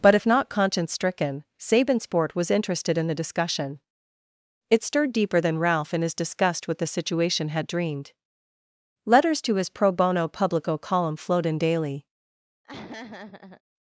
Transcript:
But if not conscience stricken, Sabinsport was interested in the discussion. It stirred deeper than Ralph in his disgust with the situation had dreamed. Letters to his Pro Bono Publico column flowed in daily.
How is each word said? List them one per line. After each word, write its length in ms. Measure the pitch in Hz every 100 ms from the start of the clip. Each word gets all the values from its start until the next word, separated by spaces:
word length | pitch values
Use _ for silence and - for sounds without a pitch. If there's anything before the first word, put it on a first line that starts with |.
But 140 | 202
if 100 | 202
not 240 | 226 247 -
conscience 420 | 214 196 190 165
stricken, 520 | - 185 - 147 139 - _
Sabinsport 720 | - 226 262 240 - 175 156
was 160 | 175 175
interested 480 | 202 208 175 - 165
in 100 | 160
the 80 |
discussion. 640 | 156 160 - 170 - 139 143 _ _ _ _ _ _ _ _ _
It 140 | 226
stirred 300 | - 294 294
deeper 260 | 226 208 175
than 200 | 165 160
Ralph 340 | 170 165 151
in 80 | 165
his 140 | 165
disgust 520 | - 165 - 185 165 -
with 120 | 160
the 80 | 165
situation 640 | - - 165 170 - 156
had 180 | 156 151
dreamed. 460 | 170 170 143 139 _ _ _ _ _ _ _ _ _
Letters 340 | - 240 330 302
to 120 | -
his 140 | 196 180
Pro 220 | - 202
Bono 360 | 180 180 180 165
Publico 500 | - 190 165 165 156
column 400 | - 185 165 151
flowed 280 | - 175
in 140 | 160 160
daily. 460 | 160 165 151 139 _ _ _ _ _ _ _ 277 196 220 226 202 202 190 190 - _ _